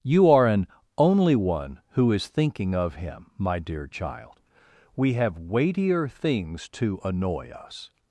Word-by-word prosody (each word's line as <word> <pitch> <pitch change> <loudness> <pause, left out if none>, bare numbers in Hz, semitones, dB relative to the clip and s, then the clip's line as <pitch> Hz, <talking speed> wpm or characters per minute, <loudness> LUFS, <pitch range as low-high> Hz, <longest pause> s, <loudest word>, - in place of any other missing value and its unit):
You 170 +6 +6
are 135 -5 +8
an 100 -4 +2 0.3
only 175 0 +5
one 85 - -2
who 125 -2 +3
is 100 -2 -1
thinking 140 -11 -2
of 90 -3 -2
him, - - -13
my 90 -3 -2
dear 80 -3 -9
child. 65 - -11 0.6
We 130 0 +1
have 120 -8 -1
weightier 165 - 0
things 110 - -4
to 105 -6 -4
annoy 95 -2 -4
us." - - -15
110 Hz, 150 wpm, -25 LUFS, 90-145 Hz, 0.6 s, are